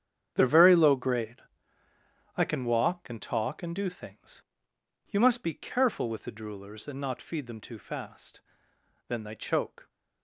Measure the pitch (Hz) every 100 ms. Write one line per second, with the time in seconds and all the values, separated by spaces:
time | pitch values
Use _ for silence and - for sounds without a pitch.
0 | _ _ _ - 127 156 180 175 156 135
1 | 131 123 110 123 _ _ _ _ _ _
2 | _ _ _ - 170 139 123 117 139 180
3 | - 117 - 117 113 147 170 170 202 -
4 | 101 - - - _ _ _ _ _ _
5 | _ 202 247 - 170 - - - 262 -
6 | 120 110 - 107 107 101 101 110 - 135
7 | 139 123 - 160 120 110 - 120 - 147
8 | 107 - - - _ _ _ _ _ _
9 | _ 117 107 110 - 160 110 - - _
10 | _ _